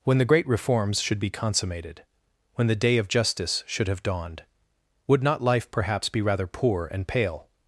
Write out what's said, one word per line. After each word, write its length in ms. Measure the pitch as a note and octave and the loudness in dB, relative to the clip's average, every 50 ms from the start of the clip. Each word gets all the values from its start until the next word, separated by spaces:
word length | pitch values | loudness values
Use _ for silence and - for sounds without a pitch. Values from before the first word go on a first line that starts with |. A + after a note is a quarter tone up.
| _ | _
When 140 | C3 C3 | 4 4
the 140 | C3 B2+ A#2 | 4 6 6
great 180 | D3+ E3 - | 4 4 4
reforms 540 | C3+ A#2+ G#2 - - B2+ A2+ G2+ G2+ G#2 - | 2 0 0 2 0 0 2 2 0 -2 -2
should 180 | - - A2 G2+ | -2 -2 -2 -2
be 120 | G#2 G2+ | -2 -4
consummated, 720 | - - - A2 G2+ - - F#2 F2 E2+ D#2+ D#2 D#2+ - - _ _ _ _ _ _ _ _ _ _ | -4 -4 -4 -2 -2 -2 -2 -4 -6 -8 -10 -12 -16 -16 -20 _ _ _ _ _ _ _ _ _ _
when 140 | - A#2+ A2+ | 0 0 2
the 80 | A2 | 2
day 220 | G#2 A#2+ A#2+ B2 A#2 | 2 2 4 4 2
of 100 | G#2 F#2+ | 0 2
justice 560 | - A#2+ A2+ - - - F2+ - - - - | 0 0 0 0 -2 -4 -4 -4 -4 -6 -6
should 220 | - - - A2 F#2+ | -8 -4 -2 -2 -2
have 160 | G2+ F#2 - | -2 -2 -2
dawned, 400 | G#2 F#2 F2 E2+ E2 E2 - - _ _ _ _ _ _ _ _ _ _ _ _ - | -4 -4 -4 -6 -8 -12 -16 -18 _ _ _ _ _ _ _ _ _ _ _ _ 2
would 160 | C3+ C3+ B2+ | 2 4 4
not 180 | D3 D3+ - | 0 0 0
life 260 | A#2+ B2 B2 A#2+ - _ | 2 2 2 2 0 _
perhaps 360 | - A#2 G2 F#2 G#2+ G2 - - | -2 -2 0 0 -2 -2 -4 -2
be 140 | - A2+ | -2 0
rather 240 | G#2 G#2 G2+ F#2+ F#2+ | 2 2 0 0 -2
poor 400 | F#2 - - - B2 G2+ F2 E2+ | -6 -4 0 0 2 2 0 -4
and 180 | - - F#2+ F#2 | -4 -6 -6 -6
pale? 440 | - - B2+ A2 F2+ D#2+ C#2+ - _ _ _ _ | -2 0 0 0 0 -4 -8 -14 _ _ _ _